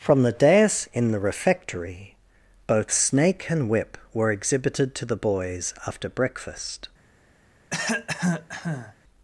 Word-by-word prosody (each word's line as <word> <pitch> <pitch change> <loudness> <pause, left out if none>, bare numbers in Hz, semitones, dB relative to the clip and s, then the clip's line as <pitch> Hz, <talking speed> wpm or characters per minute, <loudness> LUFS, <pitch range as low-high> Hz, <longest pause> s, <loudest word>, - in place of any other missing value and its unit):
From 140 -4 +5
the 120 - +4
dais 195 - +6
in 120 -1 +2
the 105 - -1
refectory 100 - -2 0.5
both 110 -2 +1
snake 165 +6 +3
and 150 -9 0
whip 110 -1 -1 0.2
were 110 -1 +2
exhibited 130 +5 -1
to - - -6
the 120 -1 -2
boys 90 -4 -3
after - - -7
breakfast. - - -5
115 Hz, 110 wpm, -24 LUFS, 100-140 Hz, 0.5 s, dais